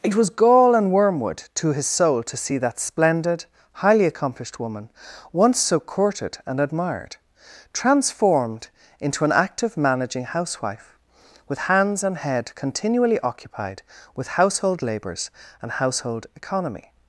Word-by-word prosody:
It 205 - 0
was 225 -5 +3
gall 245 +4 +7
and 210 -5 +3
wormwood 195 -4 +1
to 160 -3 0
his 145 -1 -3
soul 155 -10 +3
to - - -8
see 140 - -2
that 120 -3 -3
splendid, 165 +1 +1 0.3
highly 205 0 +5
accomplished 140 -6 -5
woman, 110 -2 -9 0.4
once 230 +9 +4
so 165 - +3
courted 200 +5 -3
and 130 +1 -4
admired, 160 +5 -3 0.5
transformed 205 - +2 0.3
into 145 +2 -1
an 150 - +2
active 195 +7 +1
managing 130 -3 0
housewife, 125 - -6 0.5
with 140 +5 -5
hands 195 +1 +3
and 190 -2 -2
head 130 -6 -4
continually 220 - 0
occupied 100 -5 -8 0.3
with 130 +6 -6
household 190 -1 +2
labours 105 -8 -6 0.3
and - - -10
household 125 -3 -3
economy. 185 - -7
160 Hz, 135 wpm, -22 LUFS, 130-195 Hz, 0.5 s, gall